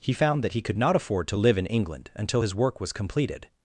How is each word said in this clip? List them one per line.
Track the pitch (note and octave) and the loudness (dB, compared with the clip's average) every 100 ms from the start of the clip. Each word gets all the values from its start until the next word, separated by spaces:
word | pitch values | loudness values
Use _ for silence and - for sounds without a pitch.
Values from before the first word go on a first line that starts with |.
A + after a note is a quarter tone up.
He | - | -2
found | B2 D3+ D3 | 2 2 2
that | A#2 | 0
he | A#2 | -2
could | - G#2+ | -2 0
not | C#3 | 2
afford | F#3+ - G2 E2+ | 2 0 -2 0
to | G2+ | 4
live | A2+ G2 | 4 4
in | F#2 | 2
England | A#2 E2 C#2+ - | 0 -2 -6 -12
until | - G#2 - | -8 -2 0
his | G#2+ | 0
work | F#2+ B2+ - | 0 -2 -2
was | F#2 | -8
completed. | - G2 D3 C3 D2 - _ | -6 -4 -2 -2 -6 -14 _